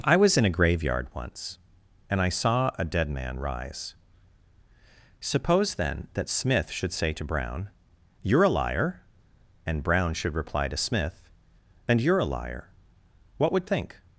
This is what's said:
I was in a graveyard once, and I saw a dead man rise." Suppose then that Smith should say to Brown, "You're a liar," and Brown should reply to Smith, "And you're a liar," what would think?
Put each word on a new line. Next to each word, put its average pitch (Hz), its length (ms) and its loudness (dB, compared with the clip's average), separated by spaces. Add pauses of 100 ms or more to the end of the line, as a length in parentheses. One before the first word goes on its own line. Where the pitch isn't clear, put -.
I 147 140 6
was 196 180 6
in 123 100 6
a 87 100 2
graveyard 80 580 2
once, - 460 -12 (500)
and 98 100 2
I 90 100 4
saw 123 500 2
a 85 60 0
dead 80 220 0
man 65 320 -6
rise." 67 580 -8 (1200)
Suppose 180 540 0
then 69 400 -4
that - 160 -4
Smith 127 400 0
should - 240 -4
say 80 180 0
to 78 120 -6
Brown, 73 440 -4 (540)
"You're 156 260 4
a 120 80 2
liar," 73 460 -2 (640)
and 78 180 -2
Brown 85 300 2
should 78 220 -4
reply 73 340 -2
to 73 80 -6
Smith, 85 440 -4 (640)
"And 117 140 4
you're 170 180 2
a 90 140 0
liar," 60 380 -8 (680)
what 165 160 2
would 185 140 0
think? - 340 -4 (200)